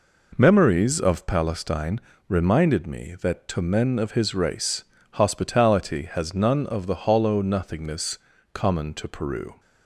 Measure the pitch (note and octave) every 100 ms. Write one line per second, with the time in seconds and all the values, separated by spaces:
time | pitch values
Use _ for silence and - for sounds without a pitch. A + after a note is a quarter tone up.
0 | _ _ _ - C#3+ G#3 D3+ F2 A2+ D#3
1 | F#2+ E2+ - F2+ E2 E2 - D#2 D#2 A2
2 | _ _ _ F2+ F2 B2 F3 G#2+ D#2 B1
3 | C2 F2+ F2+ E2+ - - E2+ G#2 B2+ B2
4 | G#2+ A#2+ G#2+ G2 D#2+ - - - _ _
5 | _ - G#2 - F#2 A#2+ A2+ G2+ - D2
6 | - - D#2+ F#2+ A2 C#3+ C3+ A2 F#2 F2
7 | - A2 A2 G#2 G2 G2 - D#2+ D#2 D#2
8 | - - _ _ _ - G2+ F2 D2+ D2+
9 | - - D2+ A#1+ G1+ - _ _